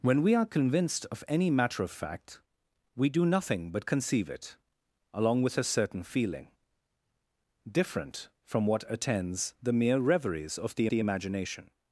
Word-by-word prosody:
When 130 +3 +4
we 210 +5 +6
are 230 -1 +4
convinced 160 - +1
of - - -9
any 165 +3 +2
matter 125 -3 +2
of - - -5
fact, - - -10 0.5
we 130 +3 +3
do 170 +4 +2
nothing 170 - +1
but 105 +5 -5
conceive 125 - 0
it, - - -12 0.6
along 115 +4 +2
with 130 - +1
a - - +1
certain 95 - 0
feeling, 110 0 -3 1.2
different - - -2
from 110 - -1
what 110 +1 +1
attends 95 -5 -2
the 125 -1 0
mere 120 +2 +4
reveries 105 - +1
of 115 - -5
the 115 - +1
the 115 +1 +1
imagination. 95 -2 -3
120 Hz, 155 wpm, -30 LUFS, 100-145 Hz, 1.2 s, we